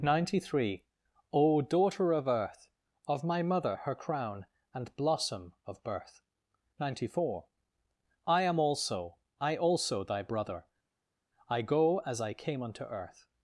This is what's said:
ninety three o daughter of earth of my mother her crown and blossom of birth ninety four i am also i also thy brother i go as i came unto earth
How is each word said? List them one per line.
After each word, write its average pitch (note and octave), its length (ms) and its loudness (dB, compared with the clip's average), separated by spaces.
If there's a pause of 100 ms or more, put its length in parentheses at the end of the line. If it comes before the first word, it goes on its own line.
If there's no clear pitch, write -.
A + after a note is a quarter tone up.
ninety E3 440 2
three A2 380 0 (460)
o D3+ 300 4
daughter F#3 500 2
of D3 160 0
earth A2+ 440 -2 (360)
of C#3+ 160 -2
my E3+ 200 0
mother E3+ 400 0
her C#3 100 -4
crown A#2 540 -6 (260)
and B2+ 220 -8
blossom A#2 580 -2 (140)
of G2 160 -12
birth - 380 -8 (580)
ninety C3+ 400 -4
four A2+ 260 -4 (800)
i E3+ 160 4
am F3+ 160 2
also A#2 600 0 (220)
i D3+ 160 0
also E3 480 2
thy G2+ 200 -2
brother G2+ 420 -4 (840)
i A#2+ 140 0
go D#3+ 380 4
as B2 220 -4
i G#2+ 140 -4
came C#3 300 -6
unto A2 180 -8
earth - 460 -10 (160)